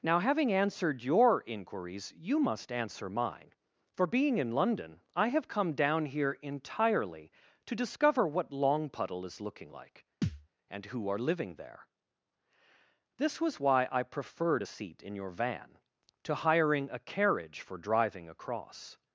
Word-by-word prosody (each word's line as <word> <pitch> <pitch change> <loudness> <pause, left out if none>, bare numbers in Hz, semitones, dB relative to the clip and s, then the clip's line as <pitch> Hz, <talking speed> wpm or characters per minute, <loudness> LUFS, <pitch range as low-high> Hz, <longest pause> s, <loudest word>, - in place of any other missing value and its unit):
Now, 165 +1 +5
having 275 - +3
answered 190 - +1
your 210 - +6
inquiries, 95 -3 -8
you 255 - 0
must 280 - 0
answer 115 -5 -4
mine; 120 +5 -4 0.4
for 185 - +2
being 260 +2 +3
in 120 -4 -1
London, 115 - 0
I 210 - +4
have 310 +6 +1
come 200 -7 0
down 150 +2 +2
here 140 0 -1
entirely 140 - -1 0.4
to 240 - -3
discover 245 - +3
what 165 -1 -2
Longpuddle 140 -9 0
is 90 - -13
looking 105 0 -10
like, - - -18 0.6
and 100 +1 -10
who 110 -2 -5
are 100 +1 -1
living 160 +7 -1
there. - - -16 1.3
This 310 +2 -1
was 330 -3 0
why 130 -2 +4
I 125 -1 +1
preferred 155 +5 -1
a - - -4
seat 95 -7 -11
in 100 - -11
your 100 -1 -7
van 90 - -4 0.5
to - - -1
hiring 155 -3 +3
a 125 - -6
carriage 125 - 0
for 95 - -10
driving 105 -3 +1
across. 80 - -9
140 Hz, 150 wpm, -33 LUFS, -, 1.3 s, your